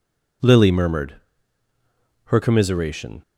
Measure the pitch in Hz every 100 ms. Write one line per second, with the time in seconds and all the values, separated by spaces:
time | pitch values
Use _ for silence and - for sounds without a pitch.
0 | _ _ _ _ 123 120 101 90 87 80
1 | 69 - _ _ _ _ _ _ _ _
2 | _ _ _ 117 123 113 95 90 80 71
3 | 58 55 _